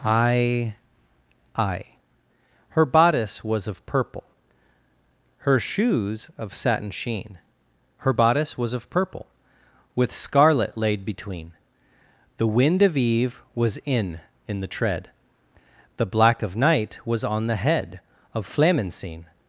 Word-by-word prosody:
I 120 +1 +2 0.8
I - - -1 0.9
Her 160 - +4
bodice 155 -7 +4
was 110 -2 -2
of 95 -5 -8
purple, - - -2 1.2
Her 135 -2 +3
shoes 115 - -1
of 105 -3 -8
satin 110 -4 -1
sheen; 105 -1 -6 0.6
Her 135 - +1
bodice 120 +6 +2
was 120 -1 -2
of 125 -2 -6
purple 185 +1 -2 0.7
With 125 -1 +2
scarlet 140 -6 +3
laid 105 -3 0
between: 95 -5 -8 0.9
The 115 - +2
wind 140 - +3
of 190 -6 +5
eve 120 0 +1
was 115 -3 0
in 105 - -2 0.3
in 100 -2 -4
the 95 - -7
tread, - - -2 0.9
The - - +1
black 110 +4 +4
of 100 -2 -4
night 140 -3 +2
was 115 -1 -1
on 110 +2 -1
the 115 -3 -1
head - - 0 0.3
Of 110 -4 -4
Flamencine. 95 - 0
115 Hz, 125 wpm, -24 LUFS, 105-130 Hz, 1.2 s, of